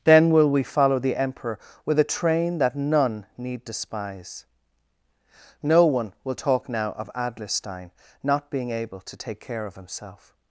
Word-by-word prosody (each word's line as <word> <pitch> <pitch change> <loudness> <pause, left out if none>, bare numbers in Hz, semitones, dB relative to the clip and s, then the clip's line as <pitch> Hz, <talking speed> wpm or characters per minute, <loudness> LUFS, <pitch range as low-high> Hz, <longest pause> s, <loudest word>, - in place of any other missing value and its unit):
Then 160 +1 +9
will 155 -2 +7
we 140 -1 +2
follow 135 -1 +3
the 130 0 0
Emperor 130 -5 -3 0.3
with 155 -1 +1
a - - +8
train 170 +2 0
that 130 -3 +2
none 140 -7 +1
need 125 -1 -7
despise! 100 -5 -8 1.2
No 165 +3 +7
one 120 - 0
will 130 -1 -4
talk 130 -2 0
now 110 -3 -3
of 110 -1 -9
Adlerstein 105 -7 -4 0.3
not 145 +1 0
being 125 -3 -4
able 115 -4 -5
to - - -12
take 110 -4 -9
care 115 -4 -6
of 100 -3 -11
himself!" 95 +1 -12
125 Hz, 160 wpm, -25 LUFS, 110-145 Hz, 1.2 s, Then